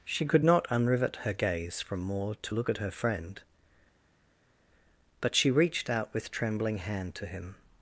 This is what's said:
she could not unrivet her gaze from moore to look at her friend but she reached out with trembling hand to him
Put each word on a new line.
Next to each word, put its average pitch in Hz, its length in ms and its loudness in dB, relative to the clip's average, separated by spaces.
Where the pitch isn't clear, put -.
she - 220 -2
could 151 200 4
not 170 280 6
unrivet 120 460 2
her 104 160 -2
gaze 87 480 -2
from 92 200 -4
moore 98 420 -2
to - 120 -6
look 113 180 0
at 107 80 0
her 101 140 -4
friend 95 480 -4
but 123 140 -2
she - 160 4
reached 160 380 2
out 113 240 -2
with - 180 -4
trembling 110 460 -2
hand 92 380 -4
to - 100 -8
him 92 300 -10